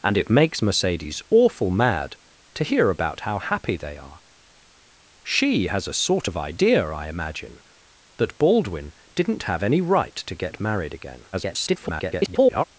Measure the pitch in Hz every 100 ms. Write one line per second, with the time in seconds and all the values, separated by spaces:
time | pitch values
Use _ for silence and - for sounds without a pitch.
0 | - 98 82 120 156 - 104 - 92 87
1 | 76 - - 220 240 - 98 92 123 85
2 | 71 - _ _ _ - 151 269 117 82
3 | 82 - 104 104 - 104 - 87 73 73
4 | 69 71 _ _ _ _ _ _ _ _
5 | _ _ - - 277 220 87 98 90 -
6 | - 185 - 82 73 87 208 220 82 78
7 | 76 82 78 78 57 - - _ _ _
8 | _ - 113 - 151 233 131 80 73 -
9 | _ - 175 220 - 82 101 156 175 190
10 | - - - 87 90 - 107 107 78 -
11 | 69 62 - 95 98 - - 180 - 80
12 | 92 87 - - 262 - -